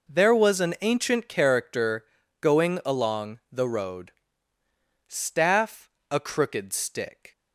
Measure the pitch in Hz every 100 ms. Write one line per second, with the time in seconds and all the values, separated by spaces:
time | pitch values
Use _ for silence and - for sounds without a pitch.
0 | _ 151 208 233 208 190 175 170 208 240
1 | - 240 - - 139 123 - 123 113 110
2 | _ _ _ _ 156 151 175 180 135 135
3 | 113 107 107 110 _ 127 127 113 95 92
4 | 90 _ _ _ _ _ _ _ _ _
5 | _ - - - 165 202 220 - _ _
6 | _ 143 - - 143 113 98 - - -
7 | 98 _ - _ _